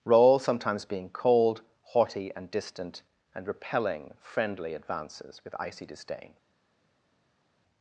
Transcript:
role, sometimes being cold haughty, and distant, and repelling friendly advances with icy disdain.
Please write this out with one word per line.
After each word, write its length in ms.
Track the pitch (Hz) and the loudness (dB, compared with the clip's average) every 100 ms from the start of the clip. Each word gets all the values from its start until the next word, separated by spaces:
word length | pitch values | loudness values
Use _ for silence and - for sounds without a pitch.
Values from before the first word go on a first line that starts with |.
role, 340 | - 117 123 135 | 6 8 8 6
sometimes 460 | 131 120 113 104 | 2 -2 -2 -4
being 240 | - 98 92 | -6 -10 -10
cold 520 | - 123 120 113 110 _ _ | -2 4 4 4 0 _ _
haughty, 480 | _ 120 107 104 95 - | _ 2 2 -2 -10 -12
and 120 | 90 | -6
distant, 500 | 107 - - 87 - _ _ _ | -6 -6 -12 -12 -14 _ _ _
and 100 | - | -12
repelling 680 | 95 - - 131 104 78 69 - | -8 -10 -4 -4 -4 -6 -12 -20
friendly 540 | - - 107 98 82 | -8 -4 -4 -6 -8
advances 680 | 76 - 85 76 - 67 - | -10 -8 -10 -10 -16 -20 -20
with 100 | - - | -16 -10
icy 260 | - - | -10 -12
disdain. 460 | 87 76 - 67 - _ _ _ _ _ _ _ _ _ _ _ _ _ _ _ | -18 -18 -14 -14 -14 _ _ _ _ _ _ _ _ _ _ _ _ _ _ _